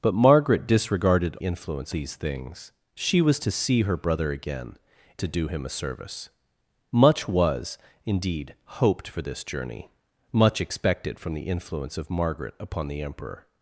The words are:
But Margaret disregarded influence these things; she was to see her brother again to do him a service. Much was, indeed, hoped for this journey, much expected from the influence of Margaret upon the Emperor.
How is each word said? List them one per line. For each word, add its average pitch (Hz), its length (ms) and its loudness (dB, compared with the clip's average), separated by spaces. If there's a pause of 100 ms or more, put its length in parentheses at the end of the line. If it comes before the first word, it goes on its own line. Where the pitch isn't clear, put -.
But 107 120 4
Margaret 131 520 6
disregarded 92 720 4
influence 82 540 -4
these 73 280 -6
things; 65 560 -8 (220)
she - 260 2
was 151 200 4
to 101 100 -2
see 120 320 0
her 98 140 0
brother 80 340 -2
again 67 460 -8 (420)
to 92 80 -4
do 80 200 -2
him 73 180 -6
a 65 40 -8
service. - 600 -10 (640)
Much 131 380 4
was, 85 480 0 (280)
indeed, 90 500 -4 (100)
hoped - 420 0
for - 140 -8
this 69 220 -10
journey, 62 480 -10 (400)
much 110 300 4
expected - 580 -4
from 82 140 -6
the 76 100 -6
influence 82 540 -6
of 78 140 -8
Margaret 80 480 -4
upon 82 280 -6
the 73 140 -6
Emperor. 67 460 -10 (140)